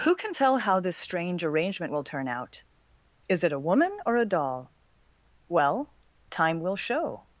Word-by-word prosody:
Who 335 +3 +5
can 430 +1 -6
tell 270 -5 +4
how 195 -5 +3
this 180 -2 -1
strange 175 -1 -2
arrangement 165 +2 -1
will 145 -1 -3
turn 135 -1 -5
out? 125 0 -7 0.7
Is 185 -2 +3
it 175 -3 +3
a 140 0 -4
woman 335 - +3
or 235 +1 +2
a 235 - +3
doll? 135 - -2 0.8
Well, 170 - +1 0.3
time 165 -1 +1
will 185 +4 -2
show. 245 +11 -2
180 Hz, 170 wpm, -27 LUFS, 155-235 Hz, 0.8 s, Who